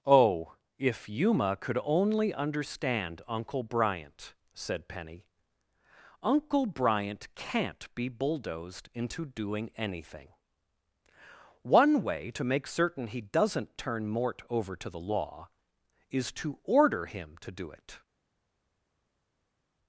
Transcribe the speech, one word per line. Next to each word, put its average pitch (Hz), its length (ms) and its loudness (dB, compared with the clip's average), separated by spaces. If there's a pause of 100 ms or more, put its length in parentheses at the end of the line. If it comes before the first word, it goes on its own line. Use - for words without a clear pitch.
"Oh, 110 520 6 (240)
if 127 280 -2
Yuma 113 480 2
could - 280 -4
only 208 500 0
understand 131 920 -4
Uncle 113 340 -4
Bryant!" 104 720 -2 (180)
said - 360 -6
Penny. 87 420 -12 (920)
"Uncle 277 440 2
Bryant 107 680 0
can't - 640 -6
be 120 120 -2
bulldozed 107 840 -6
into 120 320 -6
doing 107 500 -4
anything. 85 560 -8 (1300)
One 247 380 8
way 90 300 -2
to - 140 -4
make 131 240 0
certain 156 400 0
he 120 120 -6
doesn't 151 560 0
turn 113 300 -4
Mort 117 420 -2
over 95 280 -2
to - 120 -10
the 85 120 -8
law 85 480 -4 (600)
is 131 200 -2
to - 320 -8
order 202 440 4
him 82 320 -10
to - 120 -12
do 90 220 -10
it." - 280 -20 (1900)